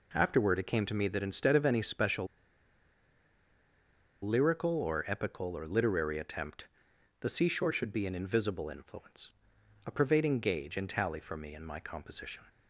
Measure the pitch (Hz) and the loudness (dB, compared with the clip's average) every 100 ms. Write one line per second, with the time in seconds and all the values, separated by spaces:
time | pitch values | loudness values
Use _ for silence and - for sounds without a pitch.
0 | _ 156 - 135 104 92 - 117 98 104 | _ 0 4 4 4 2 2 0 0 0
1 | 101 104 98 - 135 147 143 117 - - | 0 0 -2 2 4 4 4 2 0 0
2 | 107 - 95 _ _ _ _ _ _ _ | 0 0 -6 _ _ _ _ _ _ _
3 | _ _ _ _ _ _ _ _ _ _ | _ _ _ _ _ _ _ _ _ _
4 | _ _ 101 117 151 165 170 165 87 80 | _ _ 0 4 4 2 -2 0 0 -2
5 | 87 98 101 - 90 85 78 104 113 90 | -2 -2 -4 -4 -6 -6 0 2 4 2
6 | 78 78 78 - 76 - - _ _ _ | 0 -2 -6 -6 -8 -10 -20 _ _ _
7 | _ _ 123 - 175 - 147 - 110 107 | _ _ -4 0 0 2 -2 -2 -4 -2
8 | 95 90 95 113 104 87 78 71 - 92 | -2 -2 0 0 0 -4 -6 -8 -12 -16
9 | - - - _ _ _ _ - - - | -16 -18 -18 _ _ _ _ -14 -8 0
10 | 139 156 151 131 107 82 73 - 95 - | 4 4 4 2 2 0 -2 -6 -4 -2
11 | 92 78 - 80 76 76 80 78 - 80 | -2 -4 -8 -8 -8 -10 -10 -10 -10 -12
12 | - - - - - _ | -12 -12 -12 -14 -18 _